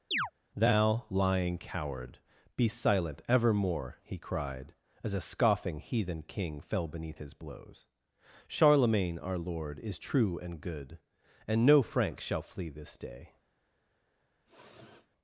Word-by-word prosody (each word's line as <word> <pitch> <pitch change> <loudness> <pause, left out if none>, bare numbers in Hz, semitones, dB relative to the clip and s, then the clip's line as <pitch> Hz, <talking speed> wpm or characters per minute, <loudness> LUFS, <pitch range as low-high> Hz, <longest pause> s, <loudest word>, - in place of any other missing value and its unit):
"Thou 110 +2 +4
lying 95 -2 +1
coward, 65 -7 -6 0.4
be 120 - +4
silent 90 -7 0
evermore!" 100 - +2
he - - -8
cried, 65 -3 -6 0.3
as 105 - -3
a 100 - -1
scoffing 95 -6 +1
heathen 90 -5 -3
king 80 -2 -5
fell 90 +1 -3
beneath 80 0 -8
his 70 -3 -11
blows. - - -14 0.6
"Charlemagne 110 - +5
our 95 +1 -4
lord 80 -4 -5
is 105 -5 -6
true 105 -10 +1
and 85 -3 -9
good, 80 -1 -8 0.5
and 110 +2 +3
no 145 0 +9
Frank - - -1
shall - - -2
flee 85 -3 -8
this 75 0 -11
day." - - -13
90 Hz, 120 wpm, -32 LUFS, 75-110 Hz, 0.6 s, no